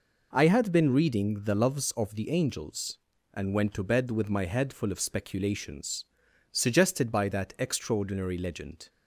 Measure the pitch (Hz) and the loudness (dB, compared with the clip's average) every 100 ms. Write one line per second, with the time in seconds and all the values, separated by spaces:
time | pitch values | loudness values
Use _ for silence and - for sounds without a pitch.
0 | _ _ _ 131 160 220 214 170 151 131 | _ _ _ 4 6 6 4 4 4 4
1 | 165 110 101 104 104 104 123 143 - - | 4 2 0 -2 0 2 2 0 -4 -2
2 | 104 107 107 165 147 - 76 - - - | -4 -4 -2 0 0 -2 -10 -10 -10 -12
3 | _ _ _ - 98 101 104 104 95 120 | _ _ _ -6 0 2 0 -2 0 0
4 | 127 110 104 101 87 117 139 - 107 92 | 2 -2 0 -2 0 -2 -4 -4 -4 -2
5 | - 101 - 98 101 101 - 71 - - | -4 -4 -4 -2 -2 -2 -6 -12 -10 -10
6 | - _ _ _ _ - 127 120 190 - | -12 _ _ _ _ -2 2 4 4 2
7 | 120 107 101 98 92 - 127 - - 110 | 0 0 0 -2 -6 -6 -4 -4 -2 -2
8 | 101 98 92 90 90 80 73 82 - _ | 0 -2 -2 -4 -4 -6 -12 -14 -20 _